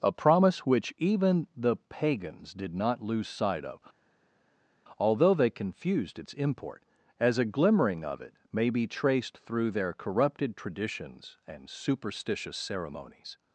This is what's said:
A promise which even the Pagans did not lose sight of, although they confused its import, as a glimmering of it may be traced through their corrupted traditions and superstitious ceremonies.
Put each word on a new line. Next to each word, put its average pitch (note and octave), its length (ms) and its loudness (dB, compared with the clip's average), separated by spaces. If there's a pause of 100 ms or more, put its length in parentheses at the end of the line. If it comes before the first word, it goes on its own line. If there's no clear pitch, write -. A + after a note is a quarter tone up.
A G2+ 80 4
promise F3 540 4
which B2 320 2
even F#3 480 2 (100)
the A#2+ 200 2
Pagans - 800 -6
did F#2 180 -6
not A2 300 -2
lose G#2+ 240 -2
sight F#2 360 -2
of, C#2 160 -10 (1200)
although A2+ 360 4
they C3 160 4
confused G#2+ 680 -4
its D#2+ 140 -14
import, C#3 520 -4 (360)
as A#2+ 180 4
a B2+ 60 2
glimmering A#2+ 580 2
of C#2+ 200 -6
it B1+ 100 -14 (180)
may A2+ 200 0
be A#2 180 0
traced - 480 0
through A#2 360 -2
their F#2+ 200 -2
corrupted A2+ 640 -2
traditions F2 800 -8 (100)
and D2 220 -16
superstitious - 880 -4
ceremonies. D2+ 800 -10 (180)